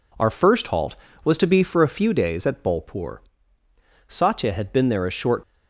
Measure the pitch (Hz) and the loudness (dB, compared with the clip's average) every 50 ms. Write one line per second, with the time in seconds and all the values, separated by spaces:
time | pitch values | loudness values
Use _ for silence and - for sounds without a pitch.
0 | _ _ _ - 113 110 - - - 190 240 226 - - - 85 73 - - - | _ _ _ 0 0 0 2 4 4 4 4 4 0 -4 -2 -2 -2 -4 -8 -16
1 | - - - - - 156 156 - 196 165 190 190 185 - - 170 160 143 - - | -20 -20 -20 -4 -2 0 2 2 2 4 4 2 2 2 2 2 2 2 2 -2
2 | 202 226 214 131 95 85 82 82 - 139 127 - _ 98 87 80 - - - 101 | -2 0 0 0 -2 -2 -4 -2 -4 -4 -4 -2 _ -2 -2 -2 -6 -8 -10 -10
3 | 85 62 53 - _ _ _ _ _ _ _ _ _ _ _ _ _ _ _ _ | -10 -10 -12 -16 _ _ _ _ _ _ _ _ _ _ _ _ _ _ _ _
4 | _ _ - - 175 196 220 - - 110 85 95 104 - - 131 131 127 110 98 | _ _ -4 0 0 0 0 0 -4 -4 -4 -4 -8 -2 0 0 0 2 0 0
5 | 90 92 - - - 123 120 - - _ _ _ _ | -2 -4 -6 -4 -2 -2 -2 -2 -4 _ _ _ _